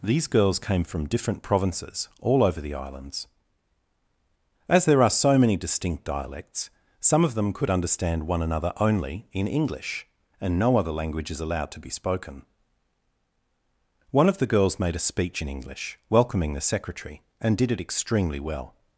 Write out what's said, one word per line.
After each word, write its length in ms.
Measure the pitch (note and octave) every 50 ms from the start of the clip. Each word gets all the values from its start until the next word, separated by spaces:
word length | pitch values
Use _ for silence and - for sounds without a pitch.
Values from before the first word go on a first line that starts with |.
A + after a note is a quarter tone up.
| -
These 220 | G2+ A#2+ E3 D3+
girls 320 | - - A2+ G2+ G2 F2+
came 260 | - - - G2+ F2+ E2+
from 240 | - - E2+ D2
different 360 | C#2+ A2+ A#2 - - G2 D2+ -
provinces 640 | - G#2 F#2+ F#2+ F#2+ F2 - - - - - - - _ _
all 240 | - A#2 C3 C3+ A2+
over 160 | F#2 E2+ D#2+
the 140 | D2 D2 C#2+
Islands. 540 | C#2 C2+ C2+ C2+ C2+ C2+ C#2 - - - _ _ _ _ _ _ _ _ _ _ _ _ _ _ _ _ _ _ _ _ _ _ _ _ _ _ _ _
As 180 | - E3 F3+ F3
there 180 | E3 D3 C3+ B2
are 80 | G#2+
so 260 | - - - C#3 C#3
many 200 | C3+ B2+ A2+ G2+
distinct 480 | E2+ - E2+ - - - F2+ D#2+ D2+ _
dialects, 680 | - C#2+ C#2+ C2+ C2 C#2 D2+ - _ _ - - - _ _ _ _ _ _
some 240 | - - D3+ D#3+ E3+
of 120 | D3+ A2+
them 180 | A2 G#2 G#2 F#2
could 160 | - D3 -
understand 560 | F#2+ F#2 F2 F2 - - F#2+ E2+ E2 D#2+ D2+
one 160 | D#2+ F2+ E2+
another 320 | E2 D#2+ D#2+ D#2 D#2+ F2 -
only 500 | - G#2 A2 G#2+ G2 C#2+ C2+ D2+ G#2+ - _
in 160 | - F#2+ F#2+
English, 600 | G#2+ - D3 D#3+ C3 - - - - - - - _ _ _ _ _ _ _
and 180 | A2+ F#2+ F2+
no 200 | F2+ A2 B2 B2+
other 140 | A2 F2 E2
language 380 | D#2 D#2 D#2+ D#2+ D#2 D#2+ D#2 -
is 100 | E2 C#2+
allowed 300 | D#2+ D#2+ E2+ D#2+ D2 -
to 80 | - -
be 100 | - C2
spoken. 560 | - - - F#2+ F#2 F#2 - - C#2 C2+ - _ _ _ _ _ _ _ _ _ _ _ _ _ _ _ _ _ _ _ _ _ _ _ _ _ _ _ _ _ _ _ _ _
One 200 | - C3+ D#3+ G3
of 100 | F#3+ -
the 80 | C3+
girls 320 | A2 A#2 G#2 G2 F#2 - -
made 160 | F#2 F2 E2
a 100 | D#2+ -
speech 380 | - - - F2+ F2 - -
in 80 | D#2+ C#2+
English 500 | C#2 C#2 - - - - - - - _ _ _
welcoming 440 | G#2+ A2+ B2 B2 - F#2+ E2 D2+ D2
the 80 | C#2
Secretary 600 | - - A2 G2 - - - - - D2 D2+ - _ _ _ _
and 160 | - A2+ G#2+
did 140 | F#2 B2+ A#2+
it 100 | A#2+ -
extremely 580 | - - - - - - A#2 G#2 F#2 E2 D2 C#2+
well. 400 | C#2 D#2 D2+ C#2 B1 B1 _ _ _ _ _